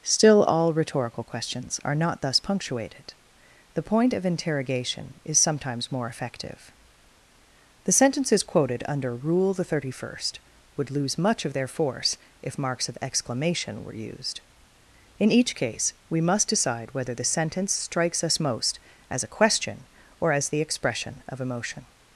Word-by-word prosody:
Still 215 -1 +8
all 165 0 +3
rhetorical 135 -7 -2
questions 120 +2 -5
are 145 - 0
not 165 +2 -1
thus 135 -4 +4
punctuated; 140 - -6 0.6
the 165 - -2
point 230 +7 +3
of 190 - -3
interrogation 140 -6 -3
is 155 -2 +1
sometimes 130 -7 +3
more 125 -4 -4
effective. 120 0 -11 1.1
The - - -1
sentences 265 -1 +6
quoted 130 -8 0
under 135 -4 -3
Rule 175 +9 +1
the 185 -2 -2
Thirty 145 -7 -4
first. - - -5 0.4
would 145 - -3
lose 140 -2 -2
much 215 +4 +1
of 155 - -4
their 135 -2 -2
force - - 0 0.2
if - - -9
marks 130 -2 -2
of - - -11
exclamation 130 - -2
were - - -14
used. 110 0 -8 0.8
In 210 +3 +5
each 240 +2 +5
case 120 -5 -1 0.2
we 165 0 0
must 185 +5 +3
decide 125 - 0
whether 130 -2 -4
the 125 +1 -5
sentence 165 +8 +1
strikes 170 -1 0
us 165 +1 +3
most 145 -5 0 0.3
as - - -2
a - - -13
question - - +2 0.3
or 165 - +2
as 140 -1 +1
the 150 +1 -1
expression 130 -4 -3
of 130 0 -10
emotion. 125 -2 -6
145 Hz, 155 wpm, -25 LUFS, 125-170 Hz, 1.1 s, Still